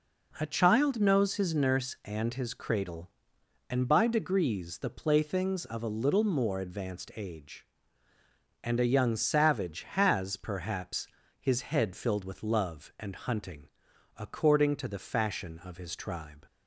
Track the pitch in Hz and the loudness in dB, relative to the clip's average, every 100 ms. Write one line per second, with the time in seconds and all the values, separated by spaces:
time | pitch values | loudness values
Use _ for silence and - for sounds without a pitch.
0 | _ _ _ - 156 - 180 233 294 233 | _ _ _ -8 -6 4 6 6 4 4
1 | 202 196 202 - 185 160 135 131 131 - | 4 6 4 0 0 2 4 2 0 -10
2 | - 107 113 127 120 - - 110 90 82 | -6 -2 -2 -2 -6 -6 0 0 0 -6
3 | 90 _ _ _ _ _ _ 123 127 156 | -12 _ _ _ _ _ _ -2 4 4
4 | 233 226 156 190 151 101 85 - 123 - | 4 0 0 2 2 0 -4 -6 -8 -4
5 | 156 151 151 185 185 190 - 113 113 107 | 4 4 4 0 0 -2 -4 -4 -2 0
6 | 131 190 220 151 113 95 90 92 92 90 | 2 2 2 2 0 0 -4 -4 -6 -6
7 | - - 98 80 78 - _ _ _ _ | -10 -8 -8 -8 -12 -20 _ _ _ _
8 | _ _ _ _ _ _ 120 120 123 131 | _ _ _ _ _ _ -4 0 2 4
9 | 123 113 - 151 156 120 87 78 - - | 2 0 0 4 4 2 -4 -6 -6 0
10 | 196 107 95 - - 95 90 98 90 - | 2 2 -2 -8 -6 -4 -2 -4 -4 -10
11 | - _ _ _ - 123 - 156 107 - | -10 _ _ _ -2 -2 0 0 0 0
12 | 123 104 92 92 107 110 92 76 - - | -2 -2 -4 -8 -2 0 0 -6 -16 -10
13 | 104 92 - 110 - 73 71 _ _ _ | -10 -6 -4 -4 -4 -14 -16 _ _ _
14 | _ - 104 - 156 147 147 143 113 95 | _ -12 -12 0 4 4 4 0 -4 -8
15 | - 120 107 - 87 82 90 87 87 - | -4 -2 0 -2 -8 -10 -10 -10 -10 -8
16 | - 85 76 71 - _ | -6 -6 -8 -16 -20 _